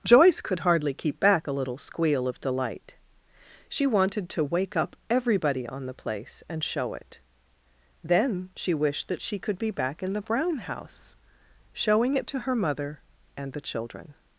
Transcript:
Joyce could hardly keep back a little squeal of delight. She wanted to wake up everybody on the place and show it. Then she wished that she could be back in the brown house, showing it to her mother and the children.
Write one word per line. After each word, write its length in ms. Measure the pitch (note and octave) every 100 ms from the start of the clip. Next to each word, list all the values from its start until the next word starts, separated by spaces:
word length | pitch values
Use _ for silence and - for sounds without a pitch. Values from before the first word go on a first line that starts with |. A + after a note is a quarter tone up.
Joyce 380 | - A#3+ F4+ -
could 200 | - F3+
hardly 340 | D#3 E3+ C#3+
keep 240 | C3+ D#3 -
back 260 | G3+ F3
a 60 | D#3
little 260 | C#3 C3+ B2+
squeal 500 | - - D#3+ C#3 B2+
of 140 | B2+
delight. 540 | C3+ B2+ B2 F#2 - - _ _ _ _ - - -
She 160 | -
wanted 440 | C#4 G#3+ F#3+ G#3+ F3
to 140 | -
wake 320 | C#3+ E3+ F#3+
up 200 | E3+ D#3 - _
everybody 580 | B3 B3 G3+ D3+ C3 A#2+
on 200 | C3+ C3
the 60 |
place 480 | C3 B2+ G#2+ A#2+ - -
and 160 | D#3+
show 300 | - D3+ B2
it. 260 | D#2 - - _ _ _ _ _ _ _ _
Then 480 | C#3+ F3 C4 F#3 F#3 -
she 180 | -
wished 360 | D#3 D3 D3 -
that 120 | F3+
she 160 | - F#3
could 200 | - F#3
be 140 | A3
back 300 | G3 C3 -
in 120 | F#3+
the 80 | G#3
brown 380 | G3+ A#3 F4 C#4+
house, 560 | F3 B2 - - - - _ _ _ - _
showing 420 | - - G#3+ B3 C#4
it 120 | -
to 120 | C4+
her 160 | C4 B3
mother 460 | E3+ C#3+ C#3+ D3+ _ _ _ -
and 160 | C#3
the 100 | C#3+
children. 520 | - A#2 A#2 F2 D3+ - _